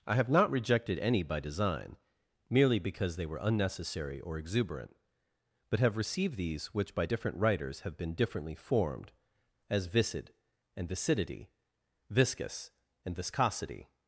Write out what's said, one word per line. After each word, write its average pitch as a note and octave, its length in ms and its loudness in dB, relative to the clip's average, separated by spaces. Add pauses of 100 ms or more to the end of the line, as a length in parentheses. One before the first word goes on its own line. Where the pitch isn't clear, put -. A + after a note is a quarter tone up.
I G#2 80 0
have A#2+ 140 2
not F3 200 6
rejected A#2 480 2
any G#2+ 240 2
by D#2 180 -2
design, D2 560 -2 (540)
merely B2 300 6
because F2 380 -2
they F2 100 -4
were D2+ 120 -6
unnecessary F2+ 800 0
or D#2+ 200 -6
exuberant; D#2 560 -2 (760)
but A2+ 100 2
have A#2 160 4
received C#3 420 -2
these D#2+ 360 -4
which G2+ 220 -2
by F2 100 2
different G#2 340 -2
writers E2+ 440 0
have E2 160 -8
been E2 180 -4
differently E2 400 -2
formed, D#2+ 560 -2 (580)
as G2 180 0
viscid, E2+ 460 0 (440)
and F2 100 -4
viscidity, F2 640 -2 (580)
viscous, - 600 0 (340)
and F2 120 -6
viscosity. E2+ 720 -4 (180)